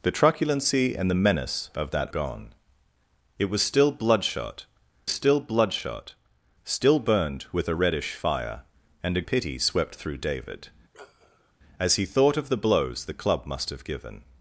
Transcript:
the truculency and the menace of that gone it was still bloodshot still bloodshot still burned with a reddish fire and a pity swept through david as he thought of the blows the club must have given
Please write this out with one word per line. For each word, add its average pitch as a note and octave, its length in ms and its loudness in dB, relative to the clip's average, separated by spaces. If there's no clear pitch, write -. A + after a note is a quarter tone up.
the F#2 80 2
truculency C#3 840 2
and F#2 160 0
the F2+ 100 2
menace E2+ 540 0
of D2 160 -4
that C#2+ 200 -2
gone B1 400 -6
it G2+ 120 0
was G2+ 120 -2
still C#3 300 4
bloodshot G2+ 760 0
still C#3+ 300 2
bloodshot G#2 760 -2
still C#3+ 340 4
burned F2+ 540 0
with F2 160 0
a E2 60 0
reddish D#2+ 400 0
fire B1 500 -4
and F2+ 120 0
a F2+ 80 0
pity E2+ 340 -2
swept - 360 -2
through C#2+ 240 -8
david C2 500 -6
as F#2 160 2
he G2 100 -2
thought C#3 320 4
of C3+ 120 -6
the B2+ 80 0
blows E2 480 0
the - 80 -8
club D2+ 340 0
must C#2 240 -8
have C2+ 120 -12
given A1+ 380 -10